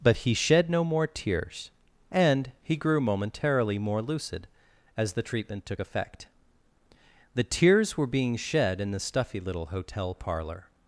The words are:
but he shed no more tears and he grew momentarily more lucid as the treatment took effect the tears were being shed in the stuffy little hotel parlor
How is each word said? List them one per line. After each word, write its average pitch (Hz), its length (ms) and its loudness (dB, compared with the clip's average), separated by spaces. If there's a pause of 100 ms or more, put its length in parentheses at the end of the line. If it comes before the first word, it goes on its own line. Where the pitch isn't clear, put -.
but 113 140 6
he 117 160 0
shed 165 360 4
no 170 140 0
more 160 240 0
tears - 640 -4 (400)
and 139 400 4 (100)
he - 140 0
grew 156 260 2
momentarily 107 760 0
more 104 240 0
lucid 127 460 -8 (500)
as 110 160 -2
the 117 80 -2
treatment 104 440 -6
took 98 160 -6
effect - 480 -6 (1080)
the 123 80 2
tears 196 540 4
were 147 100 0
being 123 300 0
shed 101 440 0
in 101 100 -2
the 101 80 -4
stuffy 117 420 -4
little 87 260 -6
hotel 92 480 -6
parlor 82 540 -8 (180)